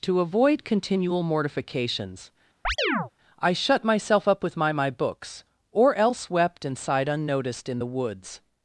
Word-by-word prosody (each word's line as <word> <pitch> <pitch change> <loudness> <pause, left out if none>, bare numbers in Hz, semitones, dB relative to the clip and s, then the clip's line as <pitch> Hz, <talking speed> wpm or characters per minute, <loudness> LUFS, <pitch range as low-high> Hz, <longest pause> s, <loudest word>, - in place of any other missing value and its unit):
To 185 -1 +1
avoid 235 - +3
continual 190 -4 0
mortifications, 130 - -3 1.1
I 175 +1 +3
shut 255 - +2
myself 210 -2 +3
up 195 -1 +3
with 170 -2 -4
my 155 -1 +2
my 140 -1 0
books, 125 - -6 0.3
or 255 +7 +5
else 225 +1 +1
wept 175 -2 0
and 130 -3 -6
sighed 135 0 -1
unnoticed 135 -5 -3
in 120 -1 -4
the 120 - -3
woods. 120 -7 -7
160 Hz, 145 wpm, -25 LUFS, 135-195 Hz, 1.1 s, or